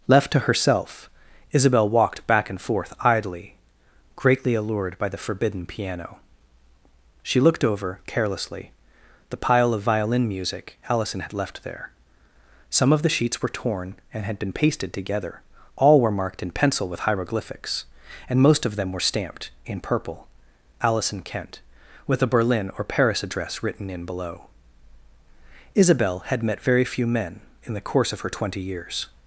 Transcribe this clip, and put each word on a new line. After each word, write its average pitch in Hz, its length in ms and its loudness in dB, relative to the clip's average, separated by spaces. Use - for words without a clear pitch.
Left - 240 6
to 139 80 4
herself, - 680 0
Isabel 127 360 6
walked 110 380 2
back 107 220 2
and 127 120 -8
forth 101 420 -4
idly, 104 560 0
greatly 131 380 4
allured 107 440 -2
by 101 100 -2
the 95 100 -6
forbidden 98 480 -4
piano. 92 520 -10
She - 180 0
looked 160 240 4
over, 98 420 -2
carelessly, 98 680 -6
the - 80 -8
pile 123 380 2
of 104 80 -4
violin 110 440 0
music 92 520 -6
Allison 110 320 -2
had - 140 -10
left 98 300 -8
there. - 280 -12
Some 135 220 4
of 151 100 4
the 160 80 2
sheets - 320 -2
were - 80 -2
torn 92 460 -6
and 107 100 -6
had 101 140 -6
been 95 160 -6
pasted - 400 -2
together, 95 480 -6
all 147 240 8
were 113 120 2
marked 95 300 -4
in 92 100 -6
pencil 131 360 0
with 90 120 -6
hieroglyphics, - 840 -4
and 127 120 2
most 143 240 6
of 104 120 -2
them 95 160 -2
were 95 100 -6
stamped, - 500 -6
in 98 140 -6
purple, - 480 -4
"Allison 110 420 -2
Kent," - 380 -10
with 135 160 0
a 123 60 2
Berlin 117 500 2
or 104 60 -4
Paris 117 400 0
address 95 380 -8
written 98 280 -6
in 87 160 -8
below. 90 420 -10
Isabel 120 520 4
had 117 180 -2
met 107 160 -2
very 127 240 2
few 120 220 -2
men, 104 340 -2
in 113 100 -8
the 101 80 -6
course - 300 0
of 104 80 -10
her 95 100 -6
twenty 101 300 -6
years. 92 480 -8